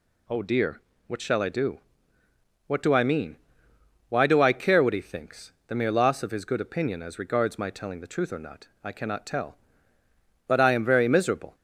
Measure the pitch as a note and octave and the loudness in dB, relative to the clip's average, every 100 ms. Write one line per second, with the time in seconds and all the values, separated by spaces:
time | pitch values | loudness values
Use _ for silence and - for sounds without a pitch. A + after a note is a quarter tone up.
0 | _ _ _ A#2+ G2+ B2+ F#2 - _ _ | _ _ _ -6 0 0 0 -4 _ _
1 | _ A#2+ - A#2 F#2+ G#2+ C3 - _ _ | _ -10 -2 0 0 -2 -4 -4 _ _
2 | _ _ _ _ _ _ _ - D#3 C3 | _ _ _ _ _ _ _ -2 2 4
3 | B2 D#3 F2 D#2 _ _ _ _ _ _ | 2 0 -4 -12 _ _ _ _ _ _
4 | _ A#2 C#3+ D3+ C3+ B2+ - F#3 B2+ G#2 | _ 0 4 6 4 2 2 4 4 0
5 | - E2+ D2+ - - _ _ A#2 A2+ A2 | -8 -14 -14 -20 -20 _ _ -4 0 2
6 | B2+ C3 A2 A2 - A#2+ G2+ E3+ D3+ F2 | 2 0 -8 -8 -4 -6 -4 -4 -4 -4
7 | E2+ - F#2+ A#2+ A2+ - G2 - G2+ F2+ | -10 -10 -2 0 0 -2 -8 -6 -10 -10
8 | F2+ - F3 E2+ D#2 C#2+ - _ G2+ - | -10 -6 -6 -6 -12 -18 -20 _ -14 -8
9 | A2 G#2 - D3 D#2 - _ _ _ _ | -6 -6 -6 -6 -6 -14 _ _ _ _
10 | _ _ _ _ - B2+ C3 B2 A2+ B2+ | _ _ _ _ -2 4 4 4 4 4
11 | A#2+ D#3+ - F2+ D2 _ | 4 2 2 -4 -6 _